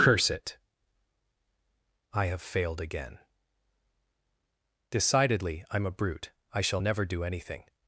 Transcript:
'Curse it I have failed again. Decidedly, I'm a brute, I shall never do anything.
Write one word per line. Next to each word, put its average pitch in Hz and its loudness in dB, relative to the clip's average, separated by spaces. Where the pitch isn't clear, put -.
'Curse 117 6
it - -8
I 101 2
have 90 -2
failed 82 -2
again. 73 -8
Decidedly, 98 2
I'm 104 0
a 92 -2
brute, 92 -4
I 101 -2
shall 95 0
never 101 0
do 87 -2
anything. 87 -6